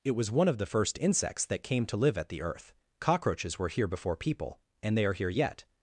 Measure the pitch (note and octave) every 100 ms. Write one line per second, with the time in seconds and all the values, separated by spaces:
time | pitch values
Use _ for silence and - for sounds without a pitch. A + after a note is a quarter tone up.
0 | C#3 A#2 G#2 B2+ F3+ A#2 G2 A2 G2+ -
1 | E3 F#3 - - - F#2+ - B2+ A2+ G#2
2 | C#3 F2 D#2 D#2+ E2 D2 - _ _ _
3 | - E3+ - E2 F2 - F2+ - G2+ F2+
4 | F#2 E2 D#3+ D3 C#2+ - _ _ G#2+ A2
5 | G2+ F#2+ F#2 G2+ C#3 - - _